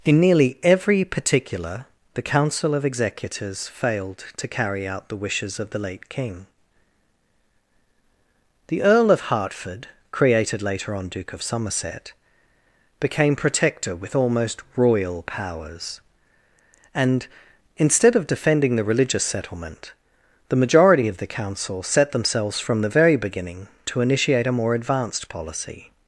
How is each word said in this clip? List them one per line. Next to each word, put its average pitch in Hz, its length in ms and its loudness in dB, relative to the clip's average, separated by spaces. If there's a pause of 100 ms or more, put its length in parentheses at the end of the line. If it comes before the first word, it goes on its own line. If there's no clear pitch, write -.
In 156 160 6
nearly 165 440 6
every 190 420 4
particular 104 800 -2 (300)
the 123 80 -4
council 151 500 0
of 143 100 -2
executors 110 840 -4
failed 101 580 -6 (120)
to - 100 -8
carry 98 400 -4
out 95 220 -8
the 107 60 -6
wishes 98 440 -6
of 104 100 -8
the 110 100 -6
late 98 300 -8
king. 95 380 -8 (2250)
The 175 120 -2
Earl 214 300 6
of 156 100 6
Hertford, 98 640 -4 (240)
created 113 520 2
later 101 320 -4
on 95 120 -6
Duke 92 260 -10
of 90 100 -12
Somerset, 104 720 -6 (840)
became 147 360 2
Protector 139 600 0
with 95 200 -10
almost 120 480 0 (120)
royal 101 460 2
powers, 82 800 -10 (920)
and 131 320 2 (480)
instead 226 400 4
of 185 120 0
defending 143 500 2
the 107 80 0
religious 123 400 2
settlement 85 680 -10 (560)
the - 80 0
majority 139 540 6
of 95 80 -8
the 98 100 -8
council 98 560 -8
set 143 300 0
themselves 107 460 -2
from 113 220 -2
the 107 80 0
very 156 280 4
beginning 92 500 -8 (180)
to - 160 -2
initiate 127 460 2
a 127 60 0
more 117 220 0
advanced 120 520 -4
policy. - 640 -12 (180)